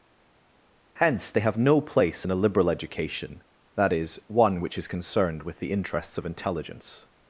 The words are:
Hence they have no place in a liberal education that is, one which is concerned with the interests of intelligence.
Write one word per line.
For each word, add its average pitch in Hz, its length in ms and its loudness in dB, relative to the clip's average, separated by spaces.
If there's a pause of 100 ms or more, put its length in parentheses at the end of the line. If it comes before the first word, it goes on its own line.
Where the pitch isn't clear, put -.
(1000)
Hence 151 320 4
they 107 100 2
have 110 180 2
no 143 240 6
place 95 420 2
in 92 80 -2
a 92 60 0
liberal 95 340 4
education 80 720 -6 (320)
that 98 160 2
is, 82 360 0
one 104 340 2
which 85 160 -6
is 90 100 -4
concerned 87 580 -2
with - 160 -10
the 67 120 -6
interests 90 460 -4
of - 80 -6
intelligence. - 840 -6 (240)